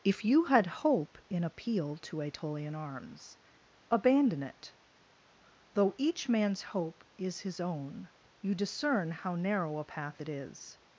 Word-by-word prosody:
If 195 +2 +2
you 300 +9 +7
had 250 - +7
hope 180 - +1
in 180 -3 -1
appeal 170 -3 -2
to 160 -1 -7
Aetolian 150 0 -5
arms, 145 -4 -10 0.5
abandon 255 - +5
it; 135 - -10 1.0
though 200 -1 +5
each 315 +2 0
man's 210 -4 +2
hope 170 -5 -4 0.2
is 185 -1 -4
his 190 -3 -6
own, 165 -2 -5 0.3
you 200 0 0
discern 205 - 0
how 175 +2 -4
narrow 175 -4 0
a 150 - -3
path 150 0 -8
it 150 - -7
is. 140 -3 -9
180 Hz, 140 wpm, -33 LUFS, 150-210 Hz, 1.0 s, you